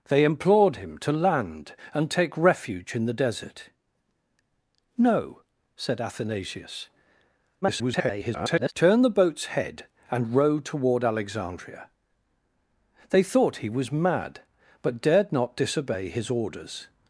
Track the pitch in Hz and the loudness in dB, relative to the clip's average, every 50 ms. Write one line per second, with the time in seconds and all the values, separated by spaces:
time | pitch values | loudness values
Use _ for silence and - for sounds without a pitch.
0 | _ - 143 143 151 151 160 - - 175 208 214 208 185 123 - - 82 76 - | _ 2 4 4 4 4 2 0 2 4 6 6 6 4 2 -2 -12 -12 -12 -6
1 | - 147 147 156 165 190 170 139 107 85 78 78 73 - - _ - - - 151 | -4 -2 -2 2 2 2 2 0 -2 -4 -8 -12 -14 -16 -20 _ -20 -6 -2 -2
2 | 156 139 - 180 175 147 - 160 160 180 160 - - - 98 90 92 - - 120 | -2 0 0 0 0 -2 -2 4 4 4 4 4 -4 -8 -8 -8 -8 -6 -4 -2
3 | 113 117 123 120 135 123 107 - - - _ - - - _ _ _ _ _ _ | -2 -2 0 0 -2 -2 -2 -4 -12 -14 _ -18 -20 -20 _ _ _ _ _ _
4 | _ _ _ _ _ _ _ _ _ _ _ _ _ _ _ _ _ _ _ - | _ _ _ _ _ _ _ _ _ _ _ _ _ _ _ _ _ _ _ 2
5 | 240 247 214 151 80 67 - - _ _ _ _ _ _ _ - - - 123 110 | 4 4 4 2 0 -4 -12 -18 _ _ _ _ _ _ _ -8 -4 -4 -4 -4
6 | 117 101 - - 120 107 110 101 92 - - 95 80 - - - - _ _ _ | -4 -8 -6 -6 -4 -4 -4 -4 -6 -8 -12 -12 -14 -14 -14 -16 -16 _ _ _
7 | _ _ _ _ _ _ _ _ _ _ _ _ 190 190 - - 117 127 117 - | _ _ _ _ _ _ _ _ _ _ _ _ -2 -2 -2 0 -4 -2 -2 0
8 | - 123 101 104 98 120 110 - 98 - - 170 - - - - 160 175 208 240 | -2 -2 -2 -2 -6 -6 -4 -4 -2 -2 0 0 0 -2 0 4 4 6 6 6
9 | 254 254 196 202 185 170 151 - - - - 147 120 - - - - _ _ _ | 4 4 4 4 2 2 2 -4 -10 -4 -4 -4 -4 -4 -8 -14 -20 _ _ _
10 | _ _ 123 123 120 113 120 131 143 151 151 151 135 - - 147 127 127 123 120 | _ _ -2 -2 -2 2 2 4 4 4 2 0 -4 -6 -6 -2 0 0 0 2
11 | 123 120 113 110 104 101 98 110 92 90 90 85 - - - - - _ _ _ | 0 0 -2 -2 -6 -4 -6 -6 -6 -6 -8 -10 -14 -16 -18 -18 -20 _ _ _
12 | _ _ _ _ _ _ _ _ _ _ _ _ _ _ _ _ _ _ _ _ | _ _ _ _ _ _ _ _ _ _ _ _ _ _ _ _ _ _ _ _
13 | _ _ - 190 185 - - 262 240 151 - - - 107 110 131 135 117 147 151 | _ _ 2 2 2 4 2 4 4 4 0 -2 -6 -4 -2 -4 -4 -2 -2 0
14 | 170 185 160 120 76 69 - - _ _ _ _ _ _ _ _ - - 120 117 | 2 2 2 0 -4 -6 -12 -16 _ _ _ _ _ _ _ _ -4 -4 -4 0
15 | - 151 160 196 208 202 160 131 120 117 _ - 139 - - 160 139 123 110 92 | 2 4 4 4 4 4 0 0 0 0 _ -2 -2 -2 -2 -4 -4 -4 -6 -4
16 | 95 95 85 120 104 - 123 120 113 92 76 85 80 80 - - - _ _ _ | -6 -6 -6 -6 -4 -2 -2 -2 -2 -4 -6 -10 -14 -14 -14 -16 -16 _ _ _
17 | _ | _